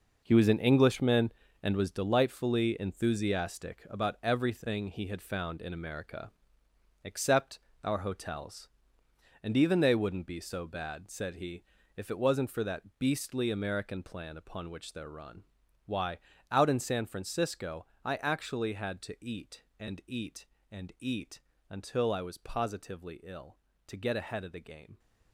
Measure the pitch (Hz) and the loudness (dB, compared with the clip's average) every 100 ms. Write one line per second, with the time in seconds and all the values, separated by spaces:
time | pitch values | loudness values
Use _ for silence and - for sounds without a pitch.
0 | _ _ - 113 104 107 120 135 131 - | _ _ 6 8 8 6 6 8 8 6
1 | 123 120 117 _ _ _ 101 98 95 - | 4 6 4 _ _ _ 0 2 2 0
2 | 98 120 131 - 123 117 117 113 98 - | 2 4 4 2 0 2 2 0 -4 0
3 | 117 110 104 95 87 - 87 - - 101 | 2 2 2 0 -2 -6 -12 -12 -12 -4
4 | 107 - 113 123 123 110 117 104 101 90 | -4 -2 0 2 0 -2 -4 -4 -4 -6
5 | 98 98 - 98 85 82 90 85 82 78 | -6 -6 -4 -4 -4 -6 -8 -8 -8 -8
6 | - - - _ _ _ _ _ _ _ | -10 -12 -12 _ _ _ _ _ _ _
7 | 101 - - 135 - - _ _ 101 104 | -12 -4 2 2 2 -20 _ _ -2 -2
8 | 98 92 - 73 73 - - _ _ _ | -2 -6 -8 -8 -10 -16 -20 _ _ _
9 | _ _ _ _ 110 120 160 180 143 117 | _ _ _ _ 0 4 6 8 6 6
10 | 104 92 85 85 - 92 85 85 78 76 | 4 0 -6 -10 -6 -8 -6 -6 -8 -8
11 | 98 - 95 82 90 87 _ _ _ - | -12 -6 -6 -6 -10 -10 _ _ _ -12
12 | 101 92 127 135 127 - 104 87 - _ | -8 2 2 4 0 -2 -4 -4 -10 _
13 | 127 143 - 127 120 101 101 101 98 95 | 0 0 -4 -2 0 0 0 -2 -4 -10
14 | - 92 80 78 - 92 85 82 - 82 | -8 -10 -10 -12 -10 -10 -8 -10 -12 -12
15 | 73 78 71 92 - _ _ _ - 98 | -12 -12 -14 -18 -20 _ _ _ -4 -2
16 | 90 85 _ _ _ 127 151 127 - 120 | -2 -6 _ _ _ 4 4 4 0 -2
17 | 110 98 92 - 170 - 87 80 - _ | -2 -6 -6 -2 -2 -2 -8 -8 -12 _
18 | - 139 143 156 - 123 113 101 101 92 | -6 -2 -2 -2 -4 -2 -2 -2 -6 -8
19 | - - 117 107 - - _ _ - 95 | -12 -10 -8 -8 -10 -20 _ _ -10 -10
20 | - 123 101 - - _ _ 101 90 - | -8 -6 -6 -10 -20 _ _ -12 -12 -8
21 | 127 117 - - _ _ _ 101 - 123 | -4 -4 -6 -18 _ _ _ -12 -6 0
22 | 117 95 90 - - 120 117 101 - 90 | 0 0 -4 -10 -6 -2 -2 -4 -10 -12
23 | 90 80 90 87 69 _ _ _ - 101 | -10 -14 -14 -14 -16 _ _ _ -16 -4
24 | 120 113 - 110 92 87 - 78 - 101 | -2 -2 -2 -6 -6 -12 -14 -18 -18 -20
25 | _ _ _ | _ _ _